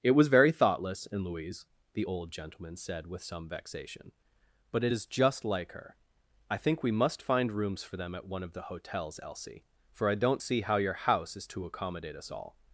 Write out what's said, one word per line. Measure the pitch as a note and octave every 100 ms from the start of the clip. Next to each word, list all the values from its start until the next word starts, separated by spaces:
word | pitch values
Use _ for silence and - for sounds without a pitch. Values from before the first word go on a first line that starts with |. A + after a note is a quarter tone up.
"It | B2
was | C#3 D3+
very | C3 D3
thoughtless | D#3+ G#2+ F2+ F#2 F#2+
in | - G2+
Louise," | F2 E2+ D#2+ - - _ _
the | G#2+
old | G#2 F#2 E2
gentleman | E2+ D#2+ - E2 E2+
said | - E2+ E2+
with | F2+
some | - E2+ E2
vexation, | D#2+ - D#2+ C#2 - - _ _ _ _ _ _
"but | A#2
it | A#2+
is | A#2 -
just | - C3 -
like | A2 F#2+ F2
her. | - - _ _ _ _ _ _
I | G#2
think | D3+ D#3+
we | B2+
must | G#2+ C3+ -
find | - B2+ B2
rooms | G#2 G2+ F#2+
for | - F#2
them | F2
at | F2+ F#2+
one | F#2
of | F2+
the | F2
hotels, | - F2 - F#2+ D#2 -
Elsie; | D2+ - - G#1 _ _ _
for | - G#2
I | G#2
don't | A#2+ C3+
see | - B2
how | G2+ G#2
your | G2
house | F#2+ - A#2+ - G2+
is | -
to | -
accommodate | F2 - F#2 E2+ D#2
us | C#2+ -
all." | G1+ G1+ _ _